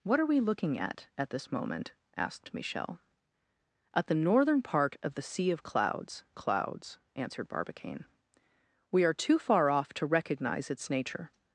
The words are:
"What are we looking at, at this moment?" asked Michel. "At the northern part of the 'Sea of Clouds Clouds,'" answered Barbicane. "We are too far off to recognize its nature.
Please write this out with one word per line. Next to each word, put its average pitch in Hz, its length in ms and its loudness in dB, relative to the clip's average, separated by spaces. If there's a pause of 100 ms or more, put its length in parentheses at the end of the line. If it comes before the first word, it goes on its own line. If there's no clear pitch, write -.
"What 240 160 2
are 320 60 4
we 294 140 4
looking 208 400 0
at, - 360 -6
at 139 140 -2
this - 220 -6
moment?" - 420 -4 (240)
asked - 380 -6
Michel. - 420 -6 (960)
"At 175 140 0
the 165 80 2
northern 254 480 4
part 143 400 2
of 143 100 -2
the - 80 -6
'Sea 180 300 -2
of 165 100 -2
Clouds - 720 -2
Clouds,'" - 640 -4 (180)
answered - 320 -6
Barbicane. - 560 -8 (880)
"We 185 140 6
are 160 80 4
too 311 240 2
far 175 320 4
off 143 240 0
to - 120 -2
recognize 147 640 -2
its - 200 -6
nature. 135 420 -4 (220)